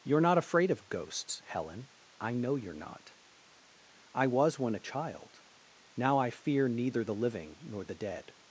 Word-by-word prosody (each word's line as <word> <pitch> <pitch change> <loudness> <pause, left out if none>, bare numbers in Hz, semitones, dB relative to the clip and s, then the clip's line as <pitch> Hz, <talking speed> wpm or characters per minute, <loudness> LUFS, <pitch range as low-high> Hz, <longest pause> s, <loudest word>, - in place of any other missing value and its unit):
"You're 150 +3 +4
not 175 +1 +7
afraid 170 +2 +4
of - - -3
ghosts, - - -4
Helen! 110 +12 -7 0.3
I 110 +2 -3
know 125 +3 0
you're 105 -11 -6
not." 75 - -14 1.0
"I 130 +1 +4
was 135 +4 +4
when 120 -5 0
a - - -6
child. - - -8 0.5
Now 135 +3 +4
I 130 -3 +3
fear 135 +2 +1
neither 120 0 0
the 110 -1 -3
living 105 -9 -3
nor 100 -4 -9
the - - -9
dead. - - -8
125 Hz, 170 wpm, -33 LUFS, 110-140 Hz, 1.0 s, not